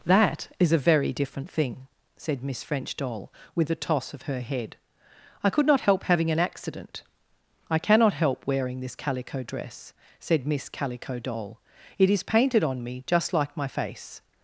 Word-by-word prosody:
"That 195 +4 +4
is 175 -4 +5
a 165 - +5
very 150 0 +4
different 140 +1 -4
thing," 130 -4 -2 0.3
said 140 -5 -4
Miss 135 -3 -5
French 140 -3 -4
Doll, 120 -8 -5 0.2
with 165 -3 +1
a 165 - +1
toss 150 -3 -2
of 135 - -15
her 135 -3 -3
head. 125 -2 -5 0.7
"I 200 - +4
could 295 +4 +2
not 285 -4 +6
help 195 -1 +3
having 165 -3 +3
an 160 - +1
accident." 175 - -4 0.7
"I 160 - +3
cannot 215 +4 +6
help 140 -6 -1
wearing 130 -2 -1
this 130 -1 -7
calico 130 -1 -4
dress," 115 - -9 0.3
said 150 -5 0
Miss 145 -3 -2
Calico 125 -2 -5
Doll. 115 -3 -7 0.4
"It 190 0 +7
is 200 -2 +2
painted 230 -1 +4
on 130 -5 -1
me 125 +1 -7
just 175 +4 +2
like 145 -5 0
my 145 -3 -2
face." 135 - -6
145 Hz, 180 wpm, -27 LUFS, 130-170 Hz, 0.7 s, It